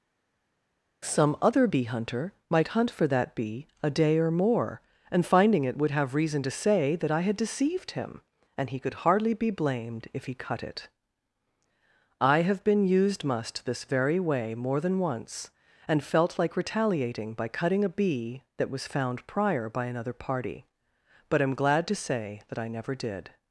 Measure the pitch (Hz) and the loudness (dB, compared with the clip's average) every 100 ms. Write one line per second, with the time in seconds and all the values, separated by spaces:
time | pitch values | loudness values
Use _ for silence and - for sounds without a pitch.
0 | _ _ _ _ _ _ _ _ _ _ | _ _ _ _ _ _ _ _ _ _
1 | - - 151 147 208 269 240 143 117 120 | -2 4 4 4 2 4 2 2 0 -4
2 | 113 120 175 _ _ 160 160 226 233 - | -4 -6 -6 _ _ 0 2 0 0 0
3 | 160 131 - - 107 113 - _ 151 143 | 2 2 0 -4 -6 -6 -12 _ -4 2
4 | 156 160 165 165 185 220 110 113 _ _ | 4 4 2 2 2 2 0 -6 _ _
5 | _ 180 170 185 214 190 127 143 151 143 | _ 0 4 6 6 4 2 0 0 2
6 | 135 143 160 147 135 - 208 208 139 165 | 0 0 0 -2 -4 -2 2 2 2 0
7 | 151 156 185 202 220 - 277 370 - - | 0 0 0 -2 -4 0 -2 -2 -6 -8
8 | 110 - _ _ _ - 131 135 135 - | -8 -12 _ _ _ -6 -6 -4 -6 0
9 | 165 202 220 220 226 196 147 127 117 117 | 2 4 2 0 -2 0 0 0 -6 -10
10 | - - - 127 - 117 - - - _ | -8 -8 -8 -10 -6 -6 -6 -10 -16 _
11 | _ _ _ _ _ _ _ _ _ _ | _ _ _ _ _ _ _ _ _ _
12 | _ _ 127 151 170 196 214 208 196 185 | _ _ 4 4 2 2 2 4 4 4
13 | 196 196 143 117 - - - 120 - 131 | 4 0 -2 -2 -4 -8 -6 -6 -2 0
14 | 135 180 170 135 113 113 127 139 175 185 | 2 0 0 -2 -2 -4 -2 -2 0 0
15 | 175 117 - - - _ _ _ - 151 | 0 -4 -8 -14 -14 _ _ _ 0 0
16 | - 165 175 - 165 - 175 220 220 170 | 2 2 2 0 -2 -2 -4 0 0 0
17 | 120 120 107 113 113 - 170 196 202 185 | -2 -4 -8 -6 -6 -2 0 2 0 0
18 | 196 131 113 127 _ - 123 131 - 147 | 0 0 -4 -10 _ -4 -4 -4 -4 -2
19 | 131 123 - 208 208 147 113 123 123 123 | -2 -4 -6 -2 0 0 -2 -4 -4 -6
20 | 117 - - 131 113 64 _ _ _ _ | -8 -8 -4 -4 -4 -10 _ _ _ _
21 | _ _ _ 151 139 131 139 151 170 202 | _ _ _ 2 2 2 2 2 0 -6
22 | - 123 104 104 - 120 113 113 113 135 | -2 -4 -4 -12 -10 -8 -6 -6 -6 -6
23 | 120 98 - _ _ | -6 -6 -12 _ _